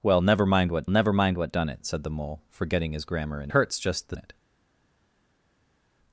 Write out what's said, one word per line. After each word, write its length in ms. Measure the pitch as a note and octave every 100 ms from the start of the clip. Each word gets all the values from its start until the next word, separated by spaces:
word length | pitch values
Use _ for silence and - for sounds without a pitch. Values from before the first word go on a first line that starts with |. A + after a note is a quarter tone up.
"Well, 180 | G#2+ F2+
never 260 | F2+ G#2 G2
mind 240 | F#2+ F2+
what 160 | E2 D#2+
never 260 | G#2 G#2+
mind 240 | G2+ F#2+ F2
what 160 | D#2+
done 180 | F2 D#2+
it," 160 | B1+ -
said 160 | D#2+
the 80 | D2+
Mole, 320 | D#2 D2 D2+ _
forgetting 420 | - E2 F2 E2
his 120 | D2+
grammar 360 | - E2+ D2+ D2
in 100 | C#2+
hurts 320 | C#3 B2 -
just 300 | F#2+ F2 -
the 60 | -
it." 160 | - - _ _ _ _ _ _ _ _ _ _ _ _ _ _ _ _ _